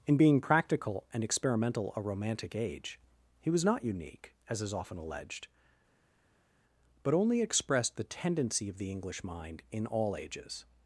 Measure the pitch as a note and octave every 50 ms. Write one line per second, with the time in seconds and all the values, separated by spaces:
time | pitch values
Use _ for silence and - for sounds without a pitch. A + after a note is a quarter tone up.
0 | _ - D3 C#3 D#3 D#3 D3 C3 - - D3+ D#3+ - - E3 - - - G2 F#2+
1 | - _ - A#2 A2 G#2+ - - - C3+ A#2+ A2 A#2 A#2+ A#2 A#2+ G2+ - - -
2 | G2+ G#2 G2 G2 G#2 A2 A2 G#2+ - G#2+ - G#2+ A#2 G2 C#2+ C#2+ - - - -
3 | - _ _ _ _ _ _ _ - D#3+ E3 F3 E3 G3 A3+ - - A#2 G2 F2+
4 | D2+ C#2 - - - - _ _ _ - A#2 G2+ G#2+ G2+ G2+ F#2 E2+ - G#2 F2
5 | D#2+ D#2+ D2 C#2+ C#2+ - - - - _ _ _ _ _ _ _ _ _ _ _
6 | _ _ _ _ _ _ _ _ _ _ _ _ _ _ _ _ _ _ _ _
7 | _ C#3 D3 F3 G#3 A3+ A#3+ A#3 A#3 E3 - - - - C#3+ B2 A#2 - _ -
8 | A2 _ - - - F3+ F3 D#3+ C3 G#2+ - - G#2+ G2+ F2+ F#2+ G2+ F#2+ F#2+ F#2+
9 | F#2 F#2 F2 - - F2 E2+ E2+ D#2+ E2 E2 D#2 - _ - A2 A2 A#2 A2+ A2+
10 | A2 G#2 G2 D2+ D#2+ - - - - - - - - _ _ _ _